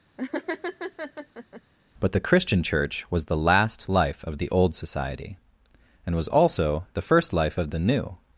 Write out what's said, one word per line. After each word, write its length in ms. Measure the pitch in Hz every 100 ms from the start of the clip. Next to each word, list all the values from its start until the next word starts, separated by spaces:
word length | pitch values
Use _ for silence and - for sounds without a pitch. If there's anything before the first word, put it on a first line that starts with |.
| _ - 262 320 - 320 359 - 339 - 302 - 294 - - 220 _ _ _ -
But 140 | 92
the 80 | 98
Christian 420 | - 180 - 98
Church 440 | 80 78 73 - -
was 140 | 87
the 120 | 78 80
last 520 | 80 95 110 - -
life 380 | 95 76 -
of 140 | - 73
the 120 | 90
old 240 | 92 92
society 640 | - - - 67 67 - - _ _ _ _ _ _ -
and 100 | 82
was 120 | 80
also 580 | 147 170 - 78 76 -
the 80 | -
first 300 | - 165 -
life 240 | 85 78 -
of 140 | 80
the 100 | 82
new. 380 | 92 135 - 92 _